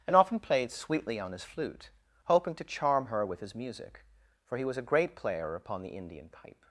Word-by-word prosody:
And 185 - +4
often 190 +4 +9
played 125 - +2
sweetly 140 -9 -2
on 95 -2 -6
his 90 0 -9
flute, - - -7 0.3
hoping 175 0 +5
to - - -10
charm 140 -3 +2
her 105 -2 0
with 90 -3 -7
his 100 0 -11
music, 115 - -10 0.4
for 125 - -5
he 130 - -2
was 130 0 -2
a 130 - -3
great 150 +7 +3
player 80 - -3
upon 95 - -7
the 95 - -9
Indian 85 -4 -13
pipe. - - -22
125 Hz, 215 wpm, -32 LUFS, 95-155 Hz, 0.4 s, often